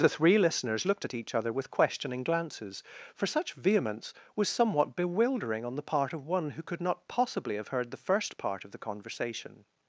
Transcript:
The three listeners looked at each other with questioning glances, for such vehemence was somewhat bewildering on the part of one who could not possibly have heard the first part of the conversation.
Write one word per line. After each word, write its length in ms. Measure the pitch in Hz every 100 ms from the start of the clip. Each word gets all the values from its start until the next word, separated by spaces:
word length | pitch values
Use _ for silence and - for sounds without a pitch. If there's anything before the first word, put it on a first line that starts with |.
The 80 | 143
three 300 | - 160 214
listeners 440 | 170 - 117 110
looked 220 | 185 202
at 100 | 131
each 200 | 117 110
other 180 | 117 113
with 180 | 120 127
questioning 540 | - 156 - 135 127
glances, 580 | 127 165 165 - 104 98 - - - -
for 80 | 190
such 260 | - -
vehemence 640 | - 123 214 117 107 - - -
was 140 | - 202
somewhat 480 | - 233 147 147 151
bewildering 680 | 175 175 240 262 120 110 120
on 100 | 135
the 60 |
part 320 | 147 151 135
of 120 | 160 143
one 260 | 180 151
who 100 | 123
could 180 | - 165
not 260 | 175 - -
possibly 460 | - 247 - - 104
have 120 | 107
heard 240 | 127 120
the 60 | 113
first 400 | - 202 - -
part 260 | 110 98
of 80 | 101
the 60 | -
conversation. 880 | 113 104 110 - 120 113 - 104 104 _